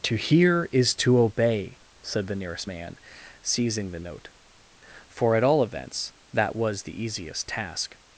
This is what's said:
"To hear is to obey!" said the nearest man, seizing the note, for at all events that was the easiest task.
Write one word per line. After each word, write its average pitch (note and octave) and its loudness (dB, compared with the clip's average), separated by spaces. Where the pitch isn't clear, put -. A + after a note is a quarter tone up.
"To - 0
hear E3+ 4
is B2+ 4
to B2 4
obey!" A2+ 2
said G#2 -4
the G2 -6
nearest F2+ -8
man, E2+ -10
seizing A2 -2
the E2+ -8
note, E2+ -12
for A2+ 4
at A2+ 4
all C#3+ 4
events C#2+ -6
that G#2+ 0
was G#2+ -2
the - -8
easiest G2 -8
task. - -8